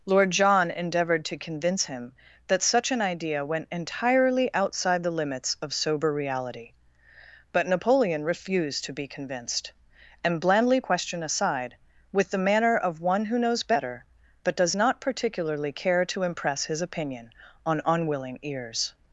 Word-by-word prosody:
Lord 195 0 +5
John 195 -1 +5
endeavored 170 -2 0
to 170 - -4
convince 170 +5 -1
him 125 -2 -11 0.3
that 190 -1 +2
such 240 +4 +4
an 260 -4 0
idea 165 -7 -2
went 160 +1 -4
entirely 250 - +2
outside 185 -2 +1
the 175 -1 -1
limits 140 -5 -2
of 150 -4 -5
sober 155 +2 +1
reality; 130 -5 -5 0.8
but 175 -1 +2
Napoleon 185 - +3
refused 175 -2 -2
to 140 - -8
be 140 0 -7
convinced, 135 -3 -5 0.5
and 170 -1 +1
blandly 225 +8 +5
question 175 -2 -1
aside 150 - -1 0.3
with 195 0 +1
the 195 -1 -1
manner 225 +3 +5
of 180 -6 -2
one 185 +5 +1
who 245 +3 0
knows 235 -1 +1
better 125 - -1 0.4
but 180 - -1
does 180 0 +3
not 230 +5 +2
particularly 170 - -3
care 180 +5 +1
to 185 +1 -4
impress 155 -5 -1
his 155 0 -4
opinion 140 -9 -6 0.3
on 160 -2 -1
unwilling 150 -6 -1
ears. 125 -6 -4
170 Hz, 150 wpm, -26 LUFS, 145-195 Hz, 0.8 s, Lord